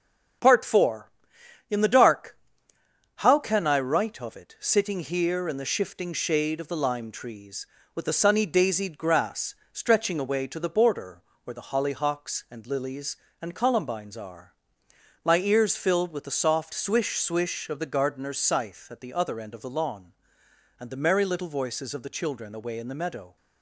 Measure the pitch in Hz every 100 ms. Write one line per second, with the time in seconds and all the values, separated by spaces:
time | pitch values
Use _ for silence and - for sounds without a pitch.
0 | _ _ _ _ 151 151 - 214 139 110
1 | - _ _ _ - - _ 208 208 254
2 | 196 147 - _ _ _ _ _ _ _
3 | _ - 214 294 - 220 165 143 131 160
4 | 220 - 120 95 90 - - 208 202 196
5 | 139 180 170 180 175 135 135 - 190 -
6 | 180 165 - 156 151 156 160 165 135 123
7 | 113 - 120 104 101 95 - _ _ -
8 | - 156 202 214 202 180 190 170 196 151
9 | 165 156 110 - - - _ - - 220
10 | - 165 131 139 135 160 160 208 240 165
11 | 92 87 _ _ - 117 - 139 143 131
12 | 147 143 - - - 117 117 135 131 135
13 | 143 - _ _ 170 170 254 240 131 110
14 | 104 110 98 87 - _ _ _ _ _
15 | _ _ 165 175 202 220 214 - 185 175
16 | 175 151 139 - 156 160 151 - - 226
17 | - - - 170 175 - - 143 151 139
18 | 139 131 139 139 - 151 110 - - 120
19 | 123 170 170 113 107 110 131 139 156 101
20 | 90 _ _ _ _ _ _ _ 123 131
21 | 156 190 196 175 180 143 127 - 127 139
22 | 123 - 160 123 107 110 117 113 117 143
23 | 175 131 90 _ _ _